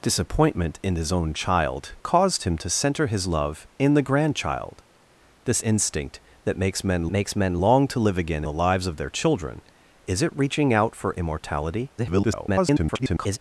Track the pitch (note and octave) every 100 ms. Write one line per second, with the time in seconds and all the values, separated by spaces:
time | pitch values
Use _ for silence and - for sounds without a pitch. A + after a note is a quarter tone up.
0 | - - E2+ - D#3 - E2 - F#2+ E2+
1 | D#2 F2+ D#2+ D2+ - F2+ D2 C2 - -
2 | - F3 F#3+ - F#2 E2 E2+ - C#3+ C#3+
3 | C#3 G#2 F#2 D#2+ D2 D#2 - - C#3 D3
4 | C3+ C#3 D#3 - D#2 C2 G1+ - _ _
5 | _ _ _ _ - A#2 A2+ G#2+ - D#2
6 | C2+ - - - - F2 F#2+ - G2 F2
7 | E2 G2+ G2+ G#2 F#2+ F2 F#2+ C3 C#3 B2+
8 | G#2+ F#2 E2 D#2 D2+ D2+ F2 F#2 F#2 D2
9 | C#2 - D#3+ B2+ C#2+ A1 - _ _ _
10 | - F#2 D#3+ C#3+ C#3 - C#3+ A2 A2 -
11 | G2 F#2 E2 D#2 - D2 D#2 G2 C3 -
12 | A#2 F#2+ G#2+ - - F#3+ F3+ C#3+ D#2 -
13 | C3+ E2+ G2+ G2